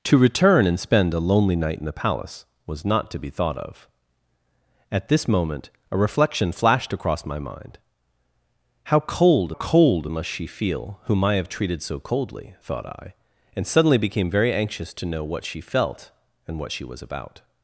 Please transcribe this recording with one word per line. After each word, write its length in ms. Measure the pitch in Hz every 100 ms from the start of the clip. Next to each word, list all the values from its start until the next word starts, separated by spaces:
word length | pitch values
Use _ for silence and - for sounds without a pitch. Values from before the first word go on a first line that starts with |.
To 120 | - 139
return 480 | 123 - 190 175
and 140 | 92 87
spend 340 | - 110 90
a 60 | 82
lonely 360 | 85 104 98
night 240 | 85 80 -
in 60 |
the 80 | 76
palace 520 | - 110 64 - - _ _
was 180 | - 78
not 280 | 98 107 -
to 80 | 76
be 100 | 71
thought 280 | - 85 65
of. 300 | 50 - _ _ _ _ _ _ _ _ _ _ _
At 180 | 101 -
this 180 | 151 -
moment 420 | 98 80 71 - _ _
a 60 | 95
reflection 540 | 104 - 151 - 92
flashed 400 | - 113 123 -
across 320 | 95 90 76
my 140 | 76 73
mind. 400 | 67 - - - _ _ _ _ _ _ _ _ _ _
'How 160 | - 151
cold 540 | - - 180 139 87
cold 580 | 98 - 165 151 87 69
must 200 | 80 82
she 180 | - 82
feel 540 | - 101 71 62 101
whom 220 | - 101
I 100 | 98
have 140 | 101 87
treated 340 | - 95 82
so 160 | - 73
coldly,' 560 | - 127 131 - - 92
thought 240 | - 64
I, 300 | - - - _ _ _ _ -
and 100 | 98
suddenly 300 | 165 160 123
became 340 | 101 110 90
very 220 | 101 120
anxious 400 | 95 107 - 82
to 160 | - 87
know 140 | 80
what 180 | 76 80
she 160 | - 80
felt 520 | - 131 87 - - _ _ _ -
and 100 | 80
what 140 | 73
she 140 | -
was 180 | 64 62
about. 380 | 62 71 50 - _ _